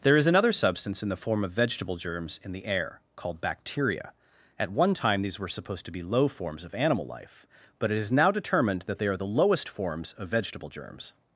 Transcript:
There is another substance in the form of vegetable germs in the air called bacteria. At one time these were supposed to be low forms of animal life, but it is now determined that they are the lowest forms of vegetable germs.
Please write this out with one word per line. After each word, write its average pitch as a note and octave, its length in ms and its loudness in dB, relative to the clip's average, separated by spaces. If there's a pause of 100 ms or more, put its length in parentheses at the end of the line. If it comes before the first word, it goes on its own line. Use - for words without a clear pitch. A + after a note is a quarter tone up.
There C#3+ 140 8
is D3 80 6
another F#3+ 260 6
substance G2+ 520 0
in G#2 60 -2
the F#2 80 -2
form G#2+ 260 0
of F#2 80 -4
vegetable G2 440 0
germs E2+ 460 -6
in F#2+ 120 -8
the F#2+ 120 -10
air F#2 360 -2 (140)
called E2 240 -6
bacteria. - 720 -2 (440)
At F#2+ 140 -2
one E3+ 240 4
time G#2 260 2
these G2 180 -2
were G2 80 -4
supposed - 380 -6
to - 60 -12
be F2 100 -8
low A#2 260 2
forms E2 360 -6
of E2+ 100 -12
animal A2+ 320 0
life, - 400 -14 (320)
but G#2+ 140 0
it G#2+ 60 2
is G#2+ 140 -2
now D3+ 200 6
determined C#3 520 2
that G2+ 140 -4
they G#2+ 80 0
are G2 120 2
the G2 100 -4
lowest D#3+ 420 2
forms E2+ 480 -6
of G2+ 100 -8
vegetable G#2+ 420 -4
germs. - 440 -14 (220)